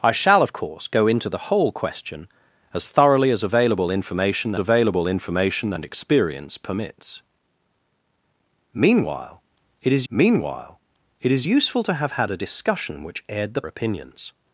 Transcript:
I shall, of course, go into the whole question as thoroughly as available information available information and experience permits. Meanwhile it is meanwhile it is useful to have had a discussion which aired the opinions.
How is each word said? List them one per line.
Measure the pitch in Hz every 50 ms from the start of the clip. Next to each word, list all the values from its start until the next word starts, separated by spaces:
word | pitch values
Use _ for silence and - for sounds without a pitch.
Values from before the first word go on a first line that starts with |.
| -
I | 117
shall, | 113 - - 190 202 196
of | 147 - -
course, | - - 76 78 - -
go | - - 117 107
into | 110 117 117 - 101
the | -
whole | - - - 202 202 165 107
question | - - - 87 - - - - 82 76 82 _ _ _ _ _ _ _ _ _ -
as | 92 - -
thoroughly | - - 143 143 139 135 135 131
as | 120 98 110
available | 95 107 120 123 117 107 90 90 87
information | 92 98 92 - 92 90 95 98 98 - - 113 101 110
available | 92 98 113 120 117 107 87 90 85 90
information | 95 92 - - 85 90 95 98 - - - 107 92
and | 82 76
experience | 73 - - - - 151 139 101 80 69 69 71 71 -
permits. | - - - 92 101 107 76 - _ - - - - _ _ _ _ _ _ _ _ _ _ _ _ _ _ _ _ _ _ _ _ _ _ _ _ _ _ _ _ _ _ _
Meanwhile | - 131 190 247 220 113 76 71 65 65 58 73 _ _ _ _ _ _ _ _ _
it | - 131 135
is | 139 123 -
meanwhile | - 104 170 226 233 123 80 71 65 62 60 - - _ _ _ _ _ _ _ _ _
it | - 127
is | 135 131 123
useful | 165 233 285 - - - 247 220
to | - 175
have | 139 147 143
had | - - 117 98
a | 98
discussion | 85 101 - - - - - 202 - - - 73 71 76
which | 80 - - _
aired | - 107 104 104 107 117
the | 135 -
opinions. | 80 _ - 117 110 104 78 65 65 _ - - - _ _ _ _